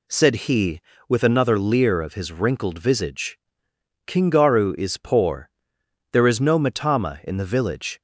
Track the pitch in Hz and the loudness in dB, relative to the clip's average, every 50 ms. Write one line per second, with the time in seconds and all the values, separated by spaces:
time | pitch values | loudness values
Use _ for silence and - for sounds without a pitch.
0 | _ _ - - 156 143 117 104 - - 135 110 98 87 80 80 _ _ _ _ | _ _ -2 2 2 2 2 0 -2 0 0 0 0 -2 -4 -8 _ _ _ _
1 | _ _ 127 117 - 117 117 127 127 120 113 101 98 104 117 127 127 113 95 85 | _ _ -2 2 2 2 4 4 2 2 2 2 2 0 2 2 2 2 2 0
2 | 80 76 - 98 87 80 82 82 98 120 131 - 113 95 82 80 80 123 135 110 | -4 -6 -8 -10 -10 -10 -6 -2 -2 -2 -2 -2 -4 -6 -6 -2 0 0 0 0
3 | 95 71 65 - - - - _ _ _ _ _ _ _ _ _ _ _ _ _ | -2 -8 -8 -10 -12 -12 -12 _ _ _ _ _ _ _ _ _ _ _ _ _
4 | _ - - 175 185 175 151 151 147 147 123 110 104 95 - - 98 92 - - | _ -4 -2 0 0 4 4 4 4 6 4 2 2 0 -2 -4 -6 -6 -6 -10
5 | - - 131 117 95 82 69 67 65 _ _ _ _ _ _ _ _ _ _ _ | -6 0 0 2 2 0 -2 -6 -12 _ _ _ _ _ _ _ _ _ _ _
6 | _ _ - 120 120 120 117 107 135 151 160 165 143 131 - - - 151 143 127 | _ _ 2 2 4 4 2 2 2 2 2 2 0 -2 -4 -4 -2 -2 -2 0
7 | 95 76 71 71 - - 92 98 98 90 107 131 120 95 76 69 - - - _ | -2 -4 -8 -10 -10 -8 -6 -6 -4 -2 -2 -2 -2 -2 -6 -8 -10 -14 -12 _